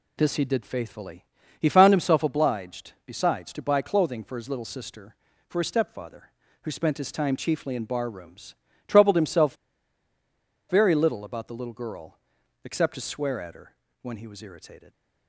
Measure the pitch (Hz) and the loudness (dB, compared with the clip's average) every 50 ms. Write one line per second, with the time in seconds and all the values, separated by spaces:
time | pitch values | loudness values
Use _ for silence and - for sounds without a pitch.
0 | _ _ _ - 151 143 - - 139 123 135 123 - - - 127 117 - - 110 | _ _ _ 0 0 0 2 -2 -2 -2 -2 -4 -4 -4 -6 -6 -6 -6 -10 -12
1 | 101 90 85 90 _ _ _ _ _ _ _ _ - 147 - 190 190 196 202 185 | -12 -12 -14 -16 _ _ _ _ _ _ _ _ -2 6 8 10 10 10 8 4
2 | - - 170 147 - 143 120 147 156 139 113 101 92 90 - - _ - _ _ | 4 2 2 2 2 -2 0 2 0 2 0 -2 -8 -12 -16 -18 _ -20 _ _
3 | _ - 117 - - 175 135 95 87 - - - 123 143 143 139 135 - - 202 | _ -14 -6 -2 0 0 0 -2 -8 -10 -12 -6 -2 0 0 0 -2 0 2 2
4 | 185 139 127 110 107 - 131 120 110 123 139 123 113 - - 135 120 - - 110 | 2 2 -2 -8 -8 -8 -10 -10 -6 -6 -8 -8 -8 -10 -10 -12 -12 -12 -16 -18
5 | 98 107 _ _ _ _ _ _ _ _ - 170 165 - - 233 214 _ _ - | -20 -20 _ _ _ _ _ _ _ _ -4 -4 -4 0 -2 -2 -2 _ _ -14
6 | 87 82 - 80 - _ _ _ _ _ _ _ _ 160 143 - - 156 139 - | -14 -14 -16 -20 -20 _ _ _ _ _ _ _ _ -10 -6 -2 -2 -2 0 -2
7 | 139 - - - 151 139 135 - - 175 156 - - 139 127 120 110 104 123 120 | -8 -8 -4 -4 -2 -2 -2 -2 -2 -2 -2 -2 -4 -8 -6 -6 -6 -4 -4 -4
8 | 120 120 107 92 87 80 85 - - - - _ _ _ _ _ _ - - 202 | -4 -6 -8 -12 -16 -18 -20 -20 -20 -20 -20 _ _ _ _ _ _ 6 8 8
9 | 202 202 180 170 160 - - 175 156 139 - _ _ _ _ _ _ _ _ _ | 8 8 4 2 0 2 4 2 2 2 0 _ _ _ _ _ _ _ _ _
10 | _ _ _ _ _ _ _ _ _ _ _ _ _ _ 180 196 220 196 165 151 | _ _ _ _ _ _ _ _ _ _ _ _ _ _ 2 4 4 4 4 4
11 | 156 156 127 104 107 98 117 117 110 - 120 117 123 120 113 120 120 113 101 87 | 2 2 0 -2 -10 -8 -10 -10 -8 -10 -10 -8 -8 -10 -8 -8 -8 -8 -8 -10
12 | 80 80 _ _ _ _ _ _ _ _ _ _ _ 123 - - 170 - - 131 | -14 -16 _ _ _ _ _ _ _ _ _ _ _ -14 0 0 0 0 0 -8
13 | - - - - 147 139 127 104 87 85 80 80 87 - _ _ _ _ _ _ | -10 -10 -8 -4 -4 -4 -4 -4 -8 -10 -14 -16 -20 -20 _ _ _ _ _ _
14 | - 123 117 101 117 110 104 101 110 98 90 82 - - 85 80 82 87 _ _ | -12 -10 -10 -10 -12 -14 -14 -16 -16 -16 -16 -18 -18 -20 -20 -20 -20 -20 _ _
15 | _ _ _ _ _ | _ _ _ _ _